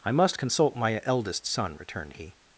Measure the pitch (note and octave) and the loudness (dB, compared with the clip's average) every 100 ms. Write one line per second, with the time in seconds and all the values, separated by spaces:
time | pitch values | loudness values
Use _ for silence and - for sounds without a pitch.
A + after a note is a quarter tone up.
0 | G2+ C3+ F#3 - B2+ - D3+ A#2+ A2+ G#2+ | 2 4 4 2 -2 4 2 4 0 0
1 | - B2+ G2+ - - - F#2+ D2+ - - | 0 0 0 -6 -4 -4 -4 -6 -10 -10
2 | D2+ C#2+ E2+ - _ | -10 -12 -16 -18 _